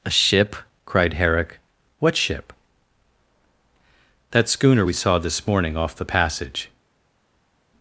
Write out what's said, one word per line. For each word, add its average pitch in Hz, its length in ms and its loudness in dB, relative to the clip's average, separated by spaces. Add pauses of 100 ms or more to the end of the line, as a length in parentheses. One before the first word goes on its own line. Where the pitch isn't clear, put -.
'A - 80 -6
ship?' - 440 2 (300)
cried 87 280 0
Herrick. 82 460 -2 (400)
'What 165 180 0
ship?' - 360 -6 (1800)
'That 117 180 2
schooner 127 360 2
we 90 100 0
saw 90 260 0
this 80 260 -6
morning 87 300 -2
off 80 220 -4
the 90 80 -8
passage.' - 680 -4 (1080)